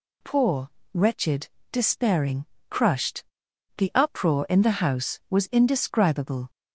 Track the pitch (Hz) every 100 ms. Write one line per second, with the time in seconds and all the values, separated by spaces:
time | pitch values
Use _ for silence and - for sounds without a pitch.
0 | _ _ - 285 233 139 135 - - 175
1 | 208 - 165 143 - _ _ 254 - -
2 | 233 170 139 135 151 - _ - 220 131
3 | - - _ _ _ _ _ - 190 247
4 | 294 - 175 143 147 185 220 196 160 127
5 | - - _ 190 190 240 240 269 - 233
6 | 180 143 139 131 127 _ _